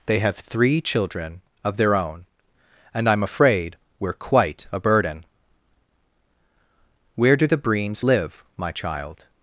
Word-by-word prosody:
They 110 -1 +1
have 100 -2 0
three 125 +7 +1
children 90 - -3 0.2
of 105 0 -3
their 105 -3 +4
own, 90 -2 -4 0.7
and 115 0 -2
I'm 105 -1 +3
afraid 100 - +2 0.2
we're - - -4
quite - - +1
a - - -4
burden." 85 -7 +1 1.9
"Where 125 +4 +6
do 155 +2 +2
the 165 - +2
Breens 105 -4 -2
live, 125 -2 +1
my - - -5
child?" - - -8
105 Hz, 135 wpm, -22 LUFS, 95-120 Hz, 1.9 s, Where